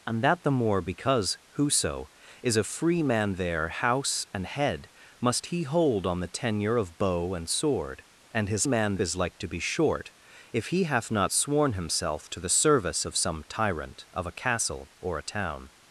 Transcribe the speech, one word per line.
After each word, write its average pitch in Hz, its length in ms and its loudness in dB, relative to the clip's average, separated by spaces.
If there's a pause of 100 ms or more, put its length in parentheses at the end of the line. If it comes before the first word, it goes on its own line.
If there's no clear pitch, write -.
And 113 160 0
that 165 200 4
the 147 80 2
more 113 300 4
because 95 560 0 (180)
whoso 85 540 0 (320)
is 113 160 2
a 107 60 4
free 170 400 0
man 107 320 2
there, 85 340 0
house 127 640 -2
and 95 120 -4
head 104 440 -4 (300)
must 120 280 0
he 175 160 -4
hold 131 440 2
on 90 120 0
the 87 80 -2
tenure 107 500 0
of 92 200 -2
bow 90 360 0
and 87 160 -6
sword, 87 540 -2 (280)
and 104 180 -2
his 104 180 0
man 110 340 2
is 90 160 0
like 90 220 -2
to 90 100 -8
be 87 120 -6
short 98 540 0 (380)
if 117 160 -2
he 185 160 2
hath 139 260 -2
not 98 220 2
sworn 147 420 2
himself 82 580 -2
to - 100 -10
the 92 80 -6
service 113 560 4
of 82 120 -6
some 80 320 -2
tyrant 80 640 -2
of 87 140 -4
a 85 60 -6
castle 110 680 -4
or 87 180 -4
a 69 40 -6
town." 73 480 -6 (200)